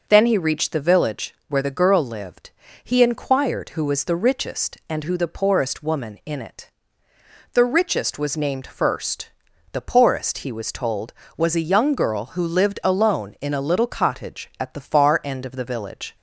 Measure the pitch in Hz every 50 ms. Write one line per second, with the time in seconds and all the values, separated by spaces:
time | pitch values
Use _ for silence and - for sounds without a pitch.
0 | _ _ 208 208 226 240 233 190 160 156 156 151 - - - 151 143 165 185 185
1 | 139 113 107 - - - _ _ _ _ 143 139 131 139 135 170 180 190 202 180
2 | 143 117 117 107 101 90 - - - - _ _ _ - - - _ - 247 247
3 | 240 240 233 - - - 262 269 294 214 123 101 87 - - 160 156 143 143 139
4 | - - 170 175 196 247 269 - - 98 - - - - - - _ - 160 151
5 | 143 160 180 165 175 165 _ - 196 196 196 175 135 - - - 143 151 160 143
6 | 123 107 104 101 _ 156 151 139 113 92 _ - - _ _ _ _ _ _ _
7 | _ _ _ _ _ _ - - - _ _ 240 240 247 247 330 359 - - 151
8 | 117 - - - 147 147 - 156 147 143 135 131 131 - - - 170 131 85 -
9 | - - - - - - _ _ _ _ _ _ _ _ - 127 - - - 247
10 | 254 185 107 80 - - - - - 143 113 110 110 - - - 127 117 110 101
11 | 110 123 _ - - - _ - 160 170 151 170 160 156 185 208 262 302 285 208
12 | 151 113 107 104 117 131 - 180 175 165 165 180 196 202 196 - - 190 185 190
13 | 214 220 175 123 104 101 - _ - 143 147 139 139 147 175 196 233 240 - -
14 | 190 143 120 - 117 92 - - - - _ - 131 - _ 143 - _ - 147
15 | 143 143 156 - - 143 135 131 123 120 120 131 123 120 123 117 104 95 - _
16 | - - - _